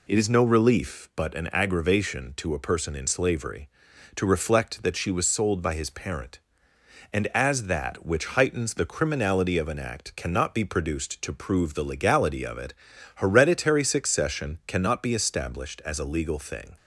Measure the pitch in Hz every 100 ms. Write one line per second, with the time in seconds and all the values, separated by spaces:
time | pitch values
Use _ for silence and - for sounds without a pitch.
0 | - 104 107 120 120 117 117 107 67 -
1 | - - 78 - 85 90 98 87 80 101
2 | 104 67 64 65 80 73 - 85 - 71
3 | 67 - 90 80 64 50 - _ _ -
4 | - - 101 92 - 113 113 - 92 87
5 | 107 90 87 - 107 98 85 80 78 -
6 | 98 78 60 - _ _ _ _ _ -
7 | - 104 107 113 135 135 95 85 64 -
8 | - 80 - - 131 120 113 - 87 -
9 | 160 117 101 95 92 85 78 73 64 60
10 | - - 85 95 151 117 101 - 80 73
11 | - - - 71 - 92 82 73 71 67
12 | 92 143 90 69 60 58 65 - - -
13 | - - 98 107 147 170 156 147 139 147
14 | - - 71 - 73 82 - 95 95 123
15 | 123 113 - - 65 62 65 - 76 73
16 | 71 80 78 76 - 53 - -